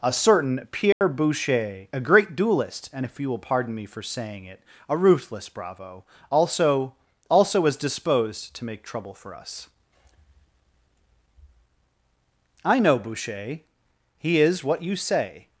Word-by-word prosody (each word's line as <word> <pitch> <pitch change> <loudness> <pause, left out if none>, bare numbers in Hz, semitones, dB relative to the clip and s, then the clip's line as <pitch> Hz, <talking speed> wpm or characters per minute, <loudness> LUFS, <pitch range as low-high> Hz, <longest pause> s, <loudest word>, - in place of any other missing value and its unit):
"A 125 - +2
certain 135 - +3
Pierre 200 -1 +2
Boucher, 130 - -1
a - - -4
great 190 - +5
duelist, 205 +5 -1
and 135 -2 -6
if 120 - -14
you 140 -1 -4
will 120 - -3
pardon 125 -2 -3
me 110 -2 -9
for 105 +2 -14
saying 105 -2 -8
it, 95 +1 -19 0.3
a 150 - 0
ruthless 170 - +3
bravo, 90 +1 -14 0.3
also 145 -4 +2 0.3
also 195 0 +5
was 150 -4 +1
disposed 135 -6 -2
to 120 - -10
make 110 -2 -11
trouble 100 -4 -10
for 100 - -17
us." - - -13 3.0
"I 215 +7 +4
know 160 - +5
Boucher. 115 +4 -8 0.6
He 160 0 +2
is 170 +2 +3
what 155 +5 -1
you 185 +4 -4
say. 185 - -3
135 Hz, 140 wpm, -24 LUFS, 110-170 Hz, 3.0 s, great